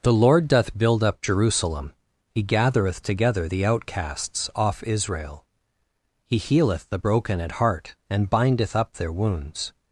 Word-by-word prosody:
The 120 - +5
Lord 135 +9 +6
doth 125 -5 +3
build 115 +1 +2
up 105 -4 0
Jerusalem; 90 -8 0 0.4
he 110 - -1
gathereth 110 -2 +1
together 105 -4 0
the 95 +4 -2
outcasts 100 -7 -3
off 105 -1 -1
Israel. 95 -9 -4 0.8
He 115 - 0
healeth 140 - +1
the 100 - -4
broken 105 0 0
at 85 -1 -7
heart, 115 -7 -1
and 100 0 -1
bindeth 115 -2 +2
up 115 +1 -1
their 85 -1 -5
wounds. 85 -5 -4
105 Hz, 145 wpm, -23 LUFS, 90-115 Hz, 0.8 s, Lord